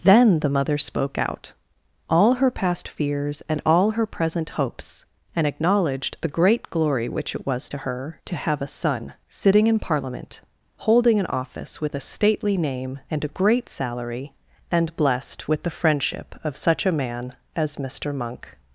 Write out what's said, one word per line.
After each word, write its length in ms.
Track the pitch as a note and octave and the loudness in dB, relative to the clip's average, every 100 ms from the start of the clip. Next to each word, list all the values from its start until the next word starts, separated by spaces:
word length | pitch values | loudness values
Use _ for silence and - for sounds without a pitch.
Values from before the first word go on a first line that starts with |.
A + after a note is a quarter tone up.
Then 360 | F3+ A3 A#3+ E3 | 8 8 8 4
the 100 | D3 | 2
mother 280 | C#3 C#3+ D3 | 0 0 0
spoke 400 | - C#3+ C#3 - | 0 0 -2 -2
out 360 | B2+ - - _ _ _ _ _ - | -6 -6 -14 _ _ _ _ _ 0
all 260 | D#3+ G#3+ | 4 4
her 160 | B3 C4 | 4 0
past 380 | - F#3 F3 - | 2 -2 -2 -8
fears 520 | - C#3+ C#3+ D3 D3 - | -4 -2 0 -2 -6 -4
and 140 | D3+ | -2
all 260 | D3+ E3+ G#3 | 4 4 4
her 140 | A3 | 0
present 440 | A3+ - E3 E3+ D#3+ | -4 -2 -2 -2 -4
hopes, 560 | - C3 - - - _ _ _ | -2 -2 -4 -12 -14 _ _ _
and 140 | - D3+ | -2 -2
acknowledged 720 | C#3+ D#3+ G3+ E3 C3+ - - | 0 2 2 2 -2 -6 -6
the 80 | C#3+ | -4
great 420 | E3 F3+ A#3 - | 2 4 2 -2
glory 380 | E3 D#3 C3 B2 | -2 0 0 -2
which 260 | - - | -4 -4
it 120 | C#3 | -6
was 240 | - B2+ - | -2 -4 -4
to 120 | C#3 | -6
her 400 | C3 B2 C#3 - | -6 -6 -8 -10
to 100 | - | -8
have 280 | D3+ - D3 | -4 -2 -2
a 40 | D3 | -4
son 460 | - D#3+ A#2+ C3+ - _ | -2 -2 -2 -6 -16 _
sitting 380 | - G3+ G3+ A3 | 2 4 4 4
in 120 | A3 | 0
Parliament, 600 | - D3+ C3+ B2 - - _ _ _ _ | 0 -2 -2 -8 -10 -16 _ _ _ _
holding 420 | - A#3+ A#3 G#3+ | 2 4 6 2
an 80 | F#3 | 0
office 560 | C3 B2+ - - - | -4 -6 -10 -10 -4
with 100 | D3+ | -4
a 80 | C#3 | -4
stately 560 | - - G#3 G#3+ G#3 F#3+ | -8 0 0 2 0 0
name 420 | D3+ B2+ C3 C#3 _ | 0 -2 -6 -10 _
and 140 | D3+ | -4
a 140 | C#3+ - | -4 0
great 280 | G3 B3 - | 2 2 -2
salary, 640 | - B2 B2 A#2+ A#2+ C#3 _ _ _ _ | -6 -4 -4 -6 -6 -8 _ _ _ _
and 240 | E3+ E3 | 0 0
blessed 540 | - D3 B2 - - - | 0 0 0 -4 -10 -4
with 160 | D#3 | -2
the 80 | E3+ | -2
friendship 640 | - E3 D3 - - - - | 0 0 2 -2 -6 -12 -6
of 120 | D#3 - | -4 0
such 300 | - E3 G3 | 0 2 0
a 60 | |
man 420 | D#3 B2+ A#2+ B2 - _ - | 0 -2 -4 -8 -12 _ -4
as 240 | D3+ - | -4 -4
Mister 340 | C3 - D3+ | -6 -6 -6
Monk. 420 | C#3 A#2+ B2+ - - _ | -4 -6 -8 -16 -20 _